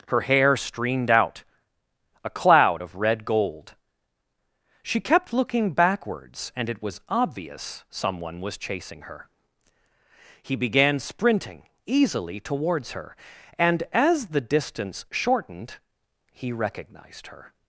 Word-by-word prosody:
Her 120 -2 +1
hair 135 +3 +5
streamed 125 +1 -3
out, 115 -1 +4 0.8
a - - -5
cloud 85 +1 +6
of 90 0 -12
red 110 +2 0
gold. 100 -9 -2 1.1
She 230 - -2
kept 345 -1 +2
looking 235 - 0
backwards 170 - -1
and 120 -2 -4
it 110 -3 -6
was 105 -4 -7
obvious - - -4
someone 85 -2 -5
was 100 +1 -6
chasing 95 -3 -9
her. - - -15 1.1
He 135 - -4
began 135 +3 +3
sprinting 205 - -1 0.2
easily 220 - 0
towards 145 - -3
her, - - -11 0.4
and 170 -1 +3
as 285 - +3
the 145 -4 -1
distance 125 - -3
shortened, - - -2 0.5
he 125 -1 -8
recognized 110 -3 -8
her. - - -19
125 Hz, 120 wpm, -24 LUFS, 105-170 Hz, 1.1 s, cloud